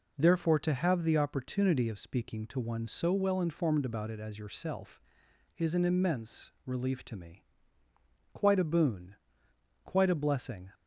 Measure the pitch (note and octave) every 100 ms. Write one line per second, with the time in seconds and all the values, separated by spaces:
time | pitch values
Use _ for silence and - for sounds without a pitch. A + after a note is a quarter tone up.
0 | _ - D#3+ F3+ E3 D#3 - C3 F3 F#3
1 | E3 D#3 D3 C#3 - - G3+ C#3 A2+ G#2
2 | - B2+ - A2 A2 C3+ A2+ A#2 A2+ -
3 | E3+ F#3+ F#3+ F#3 E3+ - E3 D#3 B2+ A2
4 | A2 G#2+ G#2+ G2+ G#2 - E3 A2 - -
5 | _ _ _ _ _ _ E3 F3 F3 F3+
6 | F#3 B2+ A2+ - - _ - B2+ C3 B2+
7 | - G2+ E2+ E2+ _ _ _ _ _ _
8 | _ _ _ - G3+ G3 D#3+ E3+ D3+ G2
9 | F2+ - _ _ _ _ _ _ - F#3
10 | F#3 E3 D3 C#3 - G2 F#2+ _